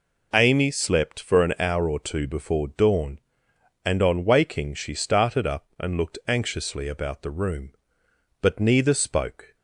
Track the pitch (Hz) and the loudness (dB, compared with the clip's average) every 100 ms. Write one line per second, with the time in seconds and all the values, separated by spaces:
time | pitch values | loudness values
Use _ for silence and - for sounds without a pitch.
0 | _ _ _ 110 120 135 139 - - 87 | _ _ _ 4 4 4 2 -2 0 0
1 | 76 - - 90 85 - 90 87 85 73 | 0 -6 2 4 4 0 -2 0 -2 -4
2 | - 80 71 76 - 80 73 - 107 92 | -4 -6 -6 -8 -4 -4 -4 2 2 2
3 | 71 69 _ _ _ _ _ _ 90 95 | -4 -12 _ _ _ _ _ _ -2 2
4 | 95 87 90 135 160 - 73 69 - 73 | 2 2 2 2 2 -6 -8 -8 -10 -10
5 | - 104 120 135 82 73 _ - 90 85 | 0 0 2 -2 -4 -6 _ -10 -6 -4
6 | 82 - - 120 110 - - 71 71 73 | -4 -6 -4 -4 -4 -8 -10 -8 -10 -8
7 | 71 67 76 78 98 76 67 _ _ _ | -8 -8 -10 -6 -6 -6 -12 _ _ _
8 | _ _ _ _ 98 - 107 127 131 139 | _ _ _ _ -2 2 2 4 4 0
9 | - 76 65 - - _ | 0 -2 -4 -10 -20 _